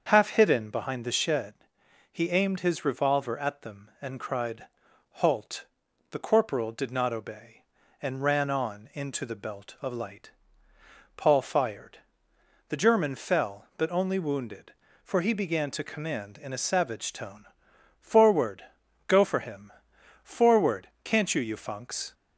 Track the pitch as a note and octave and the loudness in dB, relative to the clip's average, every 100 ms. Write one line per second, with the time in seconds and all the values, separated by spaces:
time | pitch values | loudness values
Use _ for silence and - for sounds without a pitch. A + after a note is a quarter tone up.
0 | - G#3+ G#3 - G3+ B2+ G#2+ A2 A#2+ B2+ | 6 4 4 4 4 4 0 -6 -6 -6
1 | A#2 - - D3 G#2 _ _ _ _ _ | -4 -4 -2 -2 -4 _ _ _ _ _
2 | _ - E3+ F3+ G3 F#3+ F3 E3 D3+ - | _ -4 0 0 0 0 -2 0 -4 0
3 | C#3 C#3 B2 A#2+ C#3+ - A2+ G2+ G#2 _ | 2 2 -2 -4 -4 -6 -16 -16 -20 _
4 | C3+ A#2 - C3 A#2+ A2+ - _ _ _ | -12 -10 -6 -4 -4 -8 -16 _ _ _
5 | _ - E3+ A#2+ - - - _ _ _ | _ 0 2 2 -6 -16 -16 _ _ _
6 | _ C3+ - A3 A3 C3 A2+ A2+ B2+ B2+ | _ -12 4 4 4 -4 -4 -6 -6 -2
7 | B2 A2+ A2 G#2 A#2 - _ _ _ _ | -2 -2 -8 -14 -18 -20 _ _ _ _
8 | C#3 C3 C#3+ D3 C#3+ C#3 A#2+ G#2 G#2+ D3 | -8 -2 0 0 0 -2 -4 -8 -14 -10
9 | C#3+ - A#2+ A2 A2 G2+ - - C3+ A#2+ | -8 -6 -6 -6 -8 -12 -16 -10 -8 -6
10 | G2+ G2+ - _ _ _ _ _ - - | -8 -12 -20 _ _ _ _ _ -20 -20
11 | _ - D#3 C#3+ - D3+ B2 G2+ - - | _ 0 4 4 4 0 0 -6 -18 -20
12 | _ _ _ _ _ _ _ C#3+ G#3 A3+ | _ _ _ _ _ _ _ 2 4 4
13 | D3 C3 - E3+ A2 G2+ _ - D#3+ F3 | 0 -4 0 0 0 -6 _ -6 -2 0
14 | F#3+ F#3+ D#3 C#3+ A#2 F#2+ - _ _ _ | 0 -2 -2 -2 -4 -12 -18 _ _ _
15 | - F#3 F3+ G#3+ F3+ D#3+ C#3+ - - - | -4 -2 0 -2 -2 -2 -2 -6 -8 -8
16 | D#3+ B2+ G2+ G2+ C#3 B2+ - F#3 D3 A2 | -6 -6 -8 -14 -10 -6 0 0 0 -4
17 | - - G#2+ G#2 - _ _ _ _ _ | -8 -10 -12 -14 -20 _ _ _ _ _
18 | - A3 A3 F3 A2+ F#2+ - _ _ _ | 4 6 8 6 0 -4 -20 _ _ _
19 | - F#3+ G3+ C3 A#2+ G2 G2+ - _ _ | 4 4 4 0 -6 -16 -20 -20 _ _
20 | - _ - - A#3 A3+ D#3 G2 - _ | -20 _ -20 2 6 6 4 0 -8 _
21 | - A3 G3 D#3 A2+ G#2+ - G#2 A#2+ - | -2 0 0 -2 -2 -6 -8 -10 -10 -10
22 | - _ _ | -10 _ _